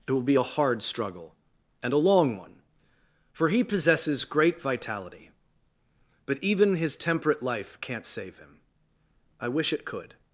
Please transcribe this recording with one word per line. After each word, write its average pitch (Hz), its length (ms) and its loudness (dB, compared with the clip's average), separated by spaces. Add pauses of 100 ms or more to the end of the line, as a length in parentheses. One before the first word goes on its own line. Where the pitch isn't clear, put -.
It - 40 -2
will 135 100 2
be 139 140 2
a 135 80 6
hard 123 400 0
struggle, 90 520 -6 (480)
and 123 120 -2
a 147 40 4
long 156 400 4
one, 82 240 -18 (680)
for 160 160 0
he 220 160 2
possesses 156 600 0
great 165 360 2
vitality; 101 720 -8 (960)
but 139 160 -2
even 196 340 2
his 160 200 -2
temperate 160 460 0
life 120 380 -6
can't 117 260 -10
save 95 320 -6
him; 73 200 -20 (840)
I 120 80 -4
wish 147 240 0
it 156 120 -6
could." - 300 -12 (200)